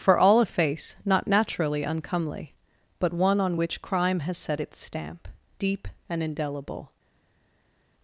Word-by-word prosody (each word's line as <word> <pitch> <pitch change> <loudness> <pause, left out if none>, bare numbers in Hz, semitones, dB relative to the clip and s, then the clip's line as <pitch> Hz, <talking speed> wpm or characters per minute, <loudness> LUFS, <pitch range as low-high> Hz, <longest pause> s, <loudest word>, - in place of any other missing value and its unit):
For 190 -2 +6
all 205 +5 +8
a 235 - +4
face 160 -4 +1
not 190 -2 +2
naturally 165 -8 +2
uncomely, 160 -1 -4 0.4
but 175 -2 0
one 190 +3 +3
on 185 -3 0
which 170 0 -2
crime 185 -1 0
has 175 +4 -3
set 150 -3 -1
its - - -6
stamp, 80 +3 -8 0.3
deep 195 0 -2 0.2
and 165 -1 -2
indelible. 150 -3 -6
170 Hz, 140 wpm, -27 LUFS, 150-190 Hz, 0.4 s, all